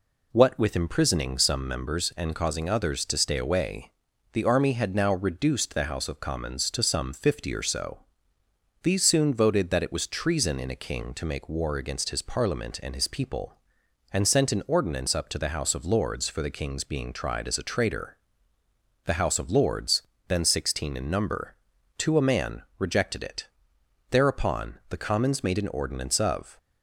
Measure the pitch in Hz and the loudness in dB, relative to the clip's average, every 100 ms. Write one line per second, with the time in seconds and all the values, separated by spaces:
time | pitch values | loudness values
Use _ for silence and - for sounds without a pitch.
0 | _ _ _ 110 127 - 104 90 85 - | _ _ _ 6 6 6 0 2 0 2
1 | 82 85 65 65 - 67 65 64 65 82 | 2 2 -2 0 2 2 -2 -4 -4 -4
2 | - - 82 78 80 78 82 110 87 69 | -4 -2 -4 0 -2 -2 -2 0 0 -2
3 | - 69 - 69 65 90 60 52 - _ | -4 -2 0 0 0 0 0 -6 -14 _
4 | _ _ _ 113 104 127 139 120 104 98 | _ _ _ 0 2 4 2 0 0 2
5 | 101 92 95 87 147 123 - - 73 65 | 2 2 0 2 0 0 -2 -2 -2 -4
6 | - 76 78 64 60 65 - - - 85 | -6 -6 -6 -6 -6 -4 -4 0 0 0
7 | 65 65 147 - - 55 - - 50 - | -4 0 0 0 -6 -4 -2 -4 -6 -10
8 | _ _ _ _ _ _ _ _ 165 185 | _ _ _ _ _ _ _ _ 0 2
9 | - 165 151 113 110 101 90 90 85 87 | 4 4 4 6 4 4 2 0 0 -4
10 | - - 160 165 92 65 64 64 - 64 | -4 -2 0 2 0 0 -4 -8 -6 -6
11 | 58 64 82 69 - 80 80 71 67 67 | -6 -6 -4 -4 -4 -2 -2 -2 -4 -4
12 | - 73 - 120 113 67 57 - 67 65 | -4 -4 -4 0 0 0 -6 -8 -8 -6
13 | - - 131 60 50 _ _ _ _ _ | -6 -4 -4 -4 -8 _ _ _ _ _
14 | _ 98 101 139 135 104 - 170 107 67 | _ 0 4 4 4 0 0 0 0 -2
15 | 64 80 - - 78 80 65 80 82 110 | -2 -2 -2 -4 -4 -2 -2 -4 0 2
16 | 65 64 - - 73 - 71 67 - 71 | 2 -2 -4 -4 -6 -4 -6 -6 -6 -6
17 | 60 - 65 57 58 - - - 113 64 | -6 -6 -4 -4 -4 -6 -4 0 0 -2
18 | - - _ _ _ _ _ _ _ _ | -8 -16 _ _ _ _ _ _ _ _
19 | - 80 82 - 67 120 98 53 57 - | -4 0 2 0 2 2 2 0 0 -2
20 | _ _ _ 87 82 85 - - 76 65 | _ _ _ 2 2 2 -2 -4 -4 -4
21 | 67 95 101 - - _ _ _ _ - | -2 0 0 -4 -8 _ _ _ _ -4
22 | - 156 135 113 57 57 - _ 92 101 | 2 4 4 2 0 -6 -16 _ 0 2
23 | 92 - - - - _ _ _ _ _ | 0 -4 -8 -10 -14 _ _ _ _ _
24 | _ 123 139 - 101 58 57 - - 92 | _ 4 4 2 0 0 -6 -12 -10 -8
25 | - 107 127 139 98 95 101 69 67 65 | 0 2 2 0 0 0 0 -4 -4 -4
26 | 65 - 107 50 - - _ _ | 0 2 2 0 -8 -20 _ _